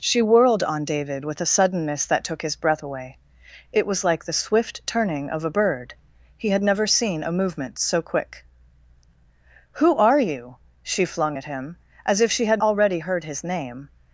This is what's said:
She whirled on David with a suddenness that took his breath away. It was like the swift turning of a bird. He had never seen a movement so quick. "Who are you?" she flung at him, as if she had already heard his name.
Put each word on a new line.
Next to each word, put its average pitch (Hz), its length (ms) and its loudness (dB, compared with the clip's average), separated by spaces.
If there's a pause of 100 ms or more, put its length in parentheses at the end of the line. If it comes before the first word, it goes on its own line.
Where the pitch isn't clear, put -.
She 240 200 2
whirled 226 400 6
on 151 200 -2
David 143 420 -4
with 151 160 -6
a 175 40 -2
suddenness 170 600 0
that - 160 2
took - 180 -6
his 156 140 -4
breath 156 260 0
away. 131 380 -12 (520)
It 214 140 2
was 190 180 -4
like 170 220 0
the 165 80 -6
swift - 540 0
turning 175 420 -2
of 160 160 -4
a 160 60 -2
bird. 156 420 0 (420)
He 220 140 -4
had 196 140 2
never 202 240 2
seen 190 360 0
a 165 80 -4
movement 175 460 -4
so - 240 0
quick. - 420 -4 (1300)
"Who 320 240 4
are 240 220 6
you?" 127 360 -4 (260)
she - 240 -2
flung 151 320 -2
at 135 80 -8
him, 143 320 -8 (300)
as 202 160 2
if 226 100 4
she 240 140 0
had 214 180 2
already 208 380 2
heard 165 260 -2
his 156 180 -8
name. 143 460 -6 (240)